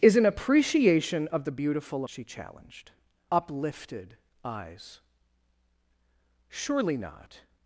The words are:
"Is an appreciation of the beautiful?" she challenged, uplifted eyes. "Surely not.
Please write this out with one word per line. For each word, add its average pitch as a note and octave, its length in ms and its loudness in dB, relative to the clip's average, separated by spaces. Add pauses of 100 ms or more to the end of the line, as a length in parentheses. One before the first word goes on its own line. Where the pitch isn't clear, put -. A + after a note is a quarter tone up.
"Is A3 160 8
an A3+ 80 6
appreciation G3+ 1000 2
of D#3 180 -4
the D3 60 -6
beautiful?" C#3+ 540 -4
she A#2+ 180 -14
challenged, - 680 -18 (380)
uplifted C#3 880 -6 (260)
eyes. G2+ 580 -14 (1500)
"Surely A3+ 480 -2
not. - 440 -14 (240)